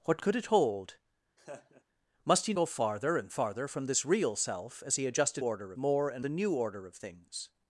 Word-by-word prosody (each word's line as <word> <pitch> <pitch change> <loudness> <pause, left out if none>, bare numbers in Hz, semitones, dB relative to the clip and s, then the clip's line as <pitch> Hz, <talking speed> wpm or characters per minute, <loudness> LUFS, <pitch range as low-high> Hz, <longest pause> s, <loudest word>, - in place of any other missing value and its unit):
What 165 0 +2
could 205 - +1
it 245 - -2
hold? 100 - +2 1.3
Must 180 +2 +5
he 220 - 0
go 170 -1 +3
farther 105 -8 0
and - - -4
farther 140 - -2
from 140 -2 -6
this 135 -1 +3
real - - +2
self - - -3
as - - +4
he 135 - 0
adjusted 135 +1 +1
order 105 -6 -4
more 140 +1 +2
and 130 0 -8
the 140 - -3
new 190 +7 0
order 105 -5 -3
of 90 - -19
things? 90 -4 -11
135 Hz, 195 wpm, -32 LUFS, 105-165 Hz, 1.3 s, Must